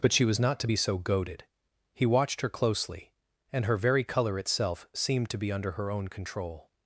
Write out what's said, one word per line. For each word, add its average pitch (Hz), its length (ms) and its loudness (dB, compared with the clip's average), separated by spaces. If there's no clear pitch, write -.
But 123 100 6
she - 140 4
was 110 140 2
not 123 200 2
to 120 80 -2
be 113 120 2
so 101 200 0
goaded. 92 460 -2
He 127 140 0
watched 127 340 2
her 127 80 -2
closely - 640 -2
and 123 140 -2
her 107 140 2
very 127 260 2
colour 107 340 0
itself 95 560 -2
seemed 127 360 0
to - 80 -4
be 101 160 -2
under 98 180 -2
her 101 180 -4
own 101 200 -2
control. 87 600 -8